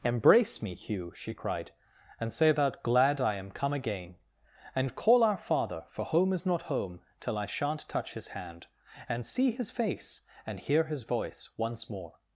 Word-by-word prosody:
"Embrace 120 - +6
me, 100 -4 -4
Hugh," 90 -1 -6
she - - -7
cried, - - -5 0.5
"and 115 0 -3
say 160 -1 +6
thou'rt 145 -3 +1
glad 130 +4 +4
I 110 -5 +2
am 95 0 -8
come 140 +7 -2
again! 105 -11 -4 0.6
and 130 -1 -1
call 235 +2 +6
our 210 -3 +4
father, - - -1
for - - -5
home 185 +4 +3
is 180 -2 -1
not 180 -3 0
home 90 - -3 0.2
till 105 - -3
I 105 - -1
shan't 150 +7 -2
touch - - -3
his - - -3
hand, 85 -3 -9 0.4
and 120 0 -3
see 255 - +4
his 245 -1 0
face, 225 -6 -1 0.2
and - - -6
hear 155 +3 +2
his 150 -5 -3
voice - - -2
once 115 0 -1
more!" 95 -6 -8
130 Hz, 185 wpm, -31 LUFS, 105-160 Hz, 0.6 s, Embrace